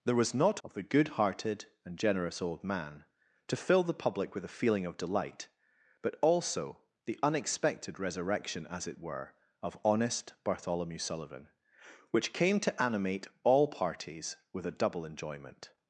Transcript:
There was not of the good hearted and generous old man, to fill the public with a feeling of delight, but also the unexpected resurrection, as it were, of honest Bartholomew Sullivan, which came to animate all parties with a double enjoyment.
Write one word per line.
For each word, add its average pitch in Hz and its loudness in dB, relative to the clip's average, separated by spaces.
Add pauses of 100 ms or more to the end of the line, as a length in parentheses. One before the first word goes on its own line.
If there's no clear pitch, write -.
There 123 4
was 117 4
not 170 2
of 113 -14
the 104 -6
good 147 4
hearted 104 0 (180)
and 87 -10
generous 95 2
old 85 -2
man, 78 -4 (420)
to - 0
fill 180 2
the 170 -2
public 98 -2
with 92 -6
a - -12
feeling 104 2
of 85 -8
delight, 87 -4 (520)
but - -2
also 151 2 (260)
the 113 -6
unexpected 147 -2
resurrection, 90 -2
as 87 -8
it 85 -10
were, 71 -8 (260)
of 87 -6
honest 110 2 (120)
Bartholomew 87 -2
Sullivan, 73 -8 (600)
which - 2
came 196 2
to - -2
animate 98 0 (160)
all 139 6
parties 82 -6 (160)
with 87 -4
a 87 -2
double 92 -2
enjoyment. 76 -10 (180)